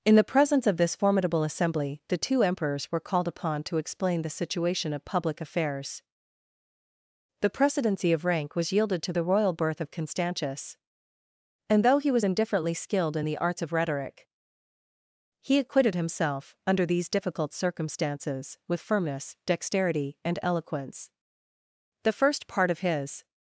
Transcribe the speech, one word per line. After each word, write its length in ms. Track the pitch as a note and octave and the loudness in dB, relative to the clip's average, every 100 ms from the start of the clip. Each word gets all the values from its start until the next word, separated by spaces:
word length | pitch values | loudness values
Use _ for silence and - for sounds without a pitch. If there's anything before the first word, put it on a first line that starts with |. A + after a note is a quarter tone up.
In 120 | - | 8
the 80 | G#3+ | 6
presence 420 | G#3 C4+ C#4+ C#4+ | 6 4 4 4
of 120 | A3+ E3+ | 2 2
this 180 | E3+ | 0
formidable 480 | - G3+ G3 F3+ D#3+ | 2 2 2 2 0
assembly, 580 | D#3 - E3+ D#3+ C#3+ D3 _ | -2 0 -2 0 -4 -6 _
the 100 | F3+ | -4
two 240 | - C4 | 0 2
emperors 500 | F#3+ F#3 D3 C#3+ - | 2 2 -2 -2 -4
were 140 | E3 | -6
called 220 | - F#3 F3 | 0 -2 -2
upon 340 | - E3+ D3+ | -4 -4 -4
to 120 | - D#3+ | -2 -4
explain 460 | - - F#3 E3+ | -4 -4 -2 0
the 80 | D#3+ | -4
situation 640 | - E3 F3+ E3+ F3+ D#3 | -6 -6 -2 -2 -2 -4
of 120 | D3 | -6
public 340 | - F3+ E3 D3+ | -4 -2 -2 -6
affairs: 640 | D#3 F3 D#3 C#3 C#3 - _ _ _ _ _ _ _ _ _ _ _ _ _ _ | -6 -4 -4 -4 -8 -14 _ _ _ _ _ _ _ _ _ _ _ _ _ _
the 100 | G3+ | -2
precedency 600 | - C#4 - A3+ G3 F3 | 2 0 2 0 0 0
of 140 | D#3+ | 2
rank 300 | F3 E3+ D3 | 0 -2 -2
was 160 | - E3 | -4 0
yielded 320 | G3 G#3+ F3+ | 0 0 -2
to 100 | - | -2
the 100 | F3 | -2
royal 300 | E3+ G3 G#3 | 2 2 2
birth 260 | E3 D#3+ D#3 | 0 -2 -2
of 120 | D#3 | -8
Constantius; 840 | - D#3 - F3 F3 C#3+ C#3 - - _ _ _ _ _ _ _ _ - | -6 -6 -4 -4 -2 -6 -6 -12 -18 _ _ _ _ _ _ _ _ 2
and 160 | G#3+ | 4
though 140 | A#3 C#4+ | 6 4
he 100 | C#4+ | 4
was 160 | B3 | 2
indifferently 520 | G3+ F#3 A3 F#3+ D#3+ | 2 0 0 0 0
skilled 420 | E3 - G3 D#3+ D3+ | -4 -2 0 0 0
in 100 | |
the 140 | D3+ D3+ | -2 0
arts 240 | F3 F3 | -2 -2
of 100 | D#3 | -2
rhetoric, 560 | E3 E3 C#3+ C#3 - _ _ _ _ _ _ _ _ _ _ _ _ | 0 0 -2 -6 -12 _ _ _ _ _ _ _ _ _ _ _ _
he 180 | - C#4 | 2 2
acquitted 360 | B3+ C4+ B3 | 4 2 2
himself, 640 | F3+ E3 - D#3 C#3 - _ - | 0 -4 -2 -2 -2 -10 _ 0
under 180 | F#3+ | 0
these 240 | E3+ F3 F3 | 2 0 0
difficult 460 | G3 F3+ E3 D3+ | -2 -2 -4 -6
circumstances, 1040 | - F3+ - D#3 - D3+ C#3+ - C3+ - - - | -2 -4 -2 -8 -4 -4 -4 -4 -6 -8 -18 -6
with 160 | F3 | -6
firmness, 540 | - G#3 E3 C#3 - - - | 0 0 0 -4 -10 -10 -4
dexterity, 720 | E3+ - G3 F#3 D#3+ C#3 - E3+ | -2 0 0 2 0 -2 -4 -4
and 120 | F3 | -2
eloquence. 680 | F3+ F3 - C#3+ C3+ - - _ _ _ _ _ _ _ _ _ | 0 -2 -2 -6 -6 -14 -20 _ _ _ _ _ _ _ _ _
The 80 | A3 | -4
first 360 | - C#4 C#4+ - | 2 0 0 -6
part 220 | - F3+ | 0 0
of 100 | E3+ | 2
his 440 | F3+ D3+ C#3+ - _ _ | 0 0 -4 -10 _ _